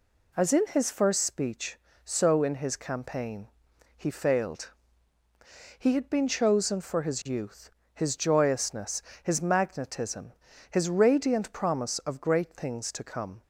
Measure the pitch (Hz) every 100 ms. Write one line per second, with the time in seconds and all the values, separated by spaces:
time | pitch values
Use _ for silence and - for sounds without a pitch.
0 | _ _ _ - 180 302 427 294 247 -
1 | 202 196 - - 131 113 - - _ _
2 | - - 170 156 143 139 139 - - 127
3 | 127 131 117 107 104 _ _ _ _ _
4 | 151 - 147 131 107 78 - _ _ _
5 | _ _ _ _ - - - - 254 262
6 | 262 285 269 - 220 208 196 190 - 170
7 | 156 131 135 123 104 - - _ _ -
8 | 156 - 165 151 143 131 - 113 98 -
9 | - - - 156 175 185 190 - 131 -
10 | 113 101 113 _ _ - - 185 170 180
11 | 220 277 269 233 202 - 185 143 120 -
12 | - 135 160 160 175 - 143 117 - -
13 | 120 127 101 107